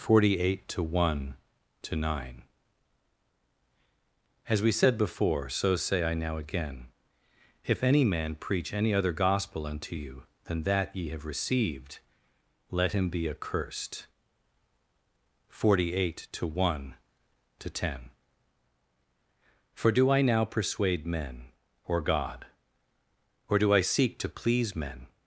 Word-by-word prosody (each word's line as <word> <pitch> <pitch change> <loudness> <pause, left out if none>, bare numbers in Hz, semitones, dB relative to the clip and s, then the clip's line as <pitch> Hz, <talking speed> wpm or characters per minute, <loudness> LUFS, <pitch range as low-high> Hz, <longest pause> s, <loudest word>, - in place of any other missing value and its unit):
Forty 105 -2 +6
eight 95 +1 -1
to - - -3
one 80 -5 0 0.5
to - - -5
nine 70 -6 -4 2.0
As 110 -2 +3
we 115 +2 +4
said 125 +1 +4
before, 85 -9 0
so 95 +8 +1
say 90 +1 +1
I 85 0 0
now 80 -1 -3
again, 75 -5 -6 0.8
if - - +1
any 140 +3 +6
man 80 -8 0
preach 85 +1 -4
any 105 0 +1
other 95 -2 +2
gospel 95 -3 0
unto 75 +2 -7
you 65 -5 -9 0.2
than 80 -2 -4
that 100 0 0
ye 85 -4 -4
have 80 -1 -8
received, 75 - -2 0.7
let 90 +2 +1
him 95 -3 0
be 85 -2 -2
accursed. 75 0 -5 1.4
Forty 95 -5 +3
eight 90 -2 -2
to - - -3
one 80 -6 -1 0.6
to - - -8
ten - - -5 1.6
For 115 - +3
do 130 +3 +5
I 135 0 +5
now 115 -4 +4
persuade 95 -6 -1
men, 70 -7 -5 0.4
or 85 -1 0
God? - - -1 1.0
or 105 - +5
do 100 0 +4
I 100 - +7
seek 125 +6 +2
to - - -3
please 120 -4 0
men? 65 -5 -7
85 Hz, 130 wpm, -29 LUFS, 75-100 Hz, 2.0 s, I